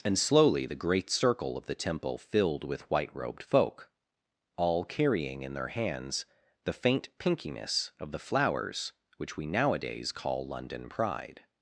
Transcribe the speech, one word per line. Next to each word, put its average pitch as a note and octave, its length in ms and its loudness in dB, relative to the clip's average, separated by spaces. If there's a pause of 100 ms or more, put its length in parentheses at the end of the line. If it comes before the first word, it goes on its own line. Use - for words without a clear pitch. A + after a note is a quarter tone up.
And G2 140 2
slowly B2 480 6
the D2 100 -6
great F2+ 340 2
circle D2 480 2
of - 100 -8
the C#2+ 80 -2
temple D2 420 -2
filled D#2+ 460 2
with C#2 260 -6
white - 260 0
robed B1+ 280 -6
folk, - 460 2 (640)
all F2 280 2
carrying D#2 600 0
in C2+ 100 -8
their C2+ 140 -4
hands C2+ 580 -4 (380)
the F2 100 0
faint - 440 0
pinkiness - 840 -2
of D2 120 -8
the D#2+ 80 -6
flowers A2 760 -2 (240)
which - 180 -6
we D#2 100 -6
nowadays D2 680 -2
call C2+ 340 -4
London B1+ 420 -8
Pride. D2 540 -4 (200)